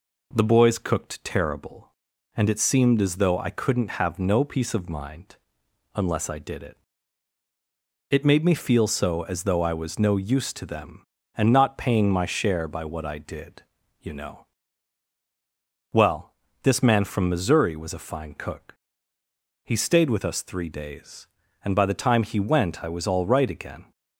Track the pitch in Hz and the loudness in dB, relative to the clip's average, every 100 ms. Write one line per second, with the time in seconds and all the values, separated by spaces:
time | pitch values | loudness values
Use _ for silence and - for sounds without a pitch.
0 | _ _ _ 113 110 117 117 117 - 110 | _ _ _ 0 4 6 6 2 -2 -4
1 | - - - 101 80 73 - - - _ | -4 -14 -4 -2 -2 -6 -12 -18 -20 _
2 | _ _ _ - 107 107 - 135 123 113 | _ _ _ -2 0 0 0 2 4 4
3 | 98 90 95 90 90 - - 123 104 - | 0 2 0 2 -4 -4 -2 -2 -2 -2
4 | 87 85 92 107 147 135 120 107 85 78 | -4 -2 0 0 0 -4 -2 -4 -4 -8
5 | 71 76 - - _ _ _ _ _ - | -10 -14 -20 -20 _ _ _ _ _ -4
6 | 95 80 - 76 73 76 - - _ _ | -2 -2 -6 -10 -10 -12 -12 -20 _ _
7 | _ _ _ _ _ _ _ _ _ _ | _ _ _ _ _ _ _ _ _ _
8 | _ 135 143 151 165 165 - 117 107 - | _ 2 4 4 4 0 2 2 2 0
9 | 95 82 82 90 98 87 85 82 80 - | 0 -2 -4 -4 -2 0 0 -2 -6 0
10 | 104 101 95 135 - - 95 76 76 78 | 2 2 0 -2 -2 -10 -10 -12 -12 -20
11 | _ _ _ - 110 131 135 - 135 113 | _ _ _ 0 4 6 4 0 0 2
12 | 101 95 87 - 107 87 80 80 80 80 | 2 2 -2 -2 0 0 -2 -6 -8 -8
13 | 76 76 76 78 - - _ _ _ _ | -8 -10 -10 -12 -14 -20 _ _ _ _
14 | - 73 73 - _ _ _ _ _ _ | -12 -10 -12 -14 _ _ _ _ _ _
15 | _ _ _ _ _ _ _ _ _ 110 | _ _ _ _ _ _ _ _ _ 4
16 | 101 80 - _ _ _ 135 127 127 104 | 4 2 -10 _ _ _ 0 4 4 4
17 | 101 - 90 87 92 156 101 78 80 85 | 2 0 0 0 2 2 2 -4 -10 -12
18 | - 80 76 71 - 78 - _ _ _ | -10 -10 -10 -10 -10 -10 -16 _ _ _
19 | _ _ _ _ _ _ - 117 - 170 | _ _ _ _ _ _ -4 -4 2 2
20 | 156 107 87 - - 92 85 76 73 73 | 4 0 -2 -6 -8 -8 -8 -8 -10 -14
21 | - - - _ _ _ 101 98 98 98 | -18 -20 -20 _ _ _ 0 2 2 2
22 | 131 120 104 104 101 151 92 - 82 85 | 2 2 2 -2 2 2 0 -4 -8 -4
23 | 98 92 90 131 131 80 - 67 - _ | -2 -2 2 2 0 -4 -12 -16 -20 _
24 | _ | _